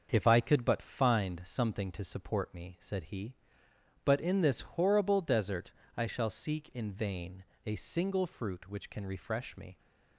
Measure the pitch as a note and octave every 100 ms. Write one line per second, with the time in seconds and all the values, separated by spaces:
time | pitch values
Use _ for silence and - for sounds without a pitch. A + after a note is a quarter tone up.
0 | _ A2 A#2+ A#2 - C#3+ A#2+ A2 - -
1 | B2+ A2+ F#2+ F2 F2 - A#2 G#2 F#2+ -
2 | G2 G2 - G#2 - F2 F2 F2+ - G2
3 | D#2 G2 A2 - _ _ _ _ _ _
4 | - C#3 E3+ G3 D#3+ B2 - - F#3 G#3
5 | G3 G3+ E3 A#2 G2 F#2 - _ - -
6 | A#2 - A2+ - - D3+ - B2 G#2+ G2
7 | G#2 F#2 F2 F#2 - _ - G#2+ - E3
8 | F#3+ F#3+ F3+ - A2 F2+ G2 G2+ - -
9 | G2 F#2+ - A2+ - - F#2 F2+ _ _
10 | _